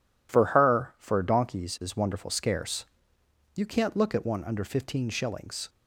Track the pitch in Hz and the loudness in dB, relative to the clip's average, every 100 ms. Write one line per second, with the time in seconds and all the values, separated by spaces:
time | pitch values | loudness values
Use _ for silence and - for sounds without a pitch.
0 | _ _ _ 123 110 139 139 117 123 _ | _ _ _ 4 6 6 6 4 -2 _
1 | - 101 92 117 123 98 87 - 90 - | -2 0 2 2 2 -6 -8 -8 -8 -2
2 | 101 101 - - 120 85 82 - - _ | -2 -4 -6 -4 -2 -2 -4 -10 -10 _
3 | _ _ _ _ _ - 208 - 220 202 | _ _ _ _ _ -8 -2 0 0 0
4 | 214 - - 104 85 107 98 135 - 139 | 0 0 -2 -4 -2 -4 -2 -4 -2 -4
5 | 120 - 123 98 - - - _ | -4 -4 -6 -6 -12 -12 -14 _